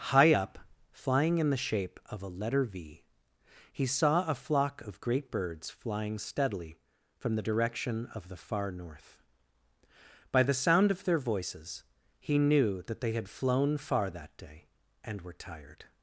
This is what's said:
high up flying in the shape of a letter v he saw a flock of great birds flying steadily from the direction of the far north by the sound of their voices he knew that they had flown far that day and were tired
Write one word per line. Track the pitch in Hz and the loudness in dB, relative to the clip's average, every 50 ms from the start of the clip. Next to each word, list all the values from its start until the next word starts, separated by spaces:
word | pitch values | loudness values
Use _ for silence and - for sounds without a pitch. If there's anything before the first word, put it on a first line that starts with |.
| - | -4
high | - 135 135 147 165 | 4 6 6 8 8
up | 135 98 95 - - - - - - _ - _ | 6 4 2 -2 -8 -18 -18 -18 -20 _ -20 _
flying | _ - - 135 127 135 151 170 175 170 | _ -6 -2 2 2 4 4 2 2 2
in | 156 147 | 2 2
the | 139 | 2
shape | 123 - - - 101 95 - _ - _ - | 0 -2 -2 -2 -2 -2 -4 _ -18 _ -12
of | - 92 | -10 -8
a | 95 | -8
letter | 95 90 90 104 113 127 139 135 | -8 -6 -4 -4 0 0 0 0
v | 110 95 92 80 76 73 - _ _ _ _ _ _ _ _ _ _ - - - _ | 0 -4 -10 -10 -12 -16 -18 _ _ _ _ _ _ _ _ _ _ -20 -20 -20 _
he | _ - 135 | _ -4 -2
saw | 127 - - 165 147 151 175 185 | -2 0 2 2 4 4 2 2
a | 165 143 | 0 -4
flock | - - - 151 139 139 139 - - | -4 -2 0 2 2 2 0 -2 -8
of | - 104 92 - | -12 -12 -12 -6
great | - 120 120 143 143 _ | -2 0 0 0 -2 _
birds | - 104 92 85 82 80 - - | -4 -2 -2 -2 -4 -8 -10 -14
flying | - _ - 117 104 107 107 104 107 | -16 _ -6 -4 -4 -2 -2 -4 -6
steadily | 104 - - - - 139 127 107 90 85 80 80 _ _ _ _ _ _ _ _ | -6 -8 -6 -2 -2 0 0 -2 -4 -8 -10 -14 _ _ _ _ _ _ _ _
from | _ - 117 113 | _ -2 0 0
the | 107 | 0
direction | 95 113 107 110 117 117 120 - - 127 113 113 113 - - | 0 0 2 2 2 0 -2 -4 -4 -4 -4 -4 -6 -6 -8
of | 107 85 87 | -10 -8 -8
the | 92 | -12
far | - - - 113 104 101 98 | -14 -8 -4 -4 -2 -2 -4
north | 90 90 90 82 78 80 - - - _ _ _ _ _ _ _ _ _ _ _ _ _ _ _ _ - - - - - _ _ | -4 -8 -10 -12 -14 -16 -20 -20 -20 _ _ _ _ _ _ _ _ _ _ _ _ _ _ _ _ -20 -20 -20 -20 -20 _ _
by | - 131 131 | 2 2 4
the | 131 135 | 4 0
sound | 127 - 170 165 180 202 202 | 0 2 4 6 6 6 4
of | 190 - - | 2 0 0
their | 185 175 151 | 0 0 2
voices | 127 127 107 95 90 - - 82 80 82 - - _ _ _ _ _ _ _ _ | 2 0 -2 0 -2 -6 -10 -12 -12 -14 -14 -16 _ _ _ _ _ _ _ _
he | - - 147 147 | -2 2 2 4
knew | 147 143 151 147 127 104 95 92 | 6 6 6 6 4 4 2 -2
that | - - 113 - | -4 -6 -6 -2
they | - 117 | -2 -2
had | 110 117 101 - | -2 -2 -4 -6
flown | - - 131 127 127 131 139 143 151 | -8 -2 0 2 2 4 2 2 0
far | 143 - - 139 113 101 95 | -2 -2 -2 0 0 0 -2
that | 82 85 76 - _ | -4 -8 -14 -14 _
day | - 92 76 76 80 _ _ _ _ _ _ _ _ | -18 -16 -16 -16 -20 _ _ _ _ _ _ _ _
and | - 113 107 98 | -10 -8 -8 -8
were | 85 87 | -8 -12
tired | 85 _ - 98 82 78 73 73 73 _ - _ _ _ | -14 _ -12 -12 -12 -12 -14 -16 -18 _ -20 _ _ _